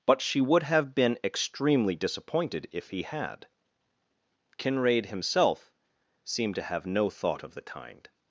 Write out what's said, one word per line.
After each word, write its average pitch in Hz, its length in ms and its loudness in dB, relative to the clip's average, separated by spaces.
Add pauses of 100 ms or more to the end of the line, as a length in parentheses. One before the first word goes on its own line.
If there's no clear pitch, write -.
But - 160 6
she - 200 -2
would 151 220 4
have 143 320 0
been 120 280 4
extremely 123 720 2
disappointed - 760 -4
if - 180 -8
he 92 140 -6
had. 123 440 -8 (1080)
Kinraid 123 500 2
himself 101 640 0 (520)
seemed 107 320 -4
to 92 60 -2
have 85 240 -6
no 98 240 0
thought 85 340 -4
of 71 100 -16
the - 80 -12
kind. 60 480 -16 (220)